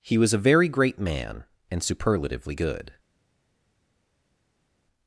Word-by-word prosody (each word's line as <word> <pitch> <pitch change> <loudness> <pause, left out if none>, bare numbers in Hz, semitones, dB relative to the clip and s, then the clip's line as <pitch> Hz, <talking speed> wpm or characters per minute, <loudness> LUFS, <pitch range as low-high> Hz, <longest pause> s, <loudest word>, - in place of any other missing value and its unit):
He 115 - 0
was 115 0 +4
a 110 - +2
very 155 - +6
great 135 -4 0
man 80 -11 -6 0.3
and 85 - -5
superlatively 75 - -3
good. 70 - -6
115 Hz, 105 wpm, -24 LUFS, 85-135 Hz, 0.3 s, very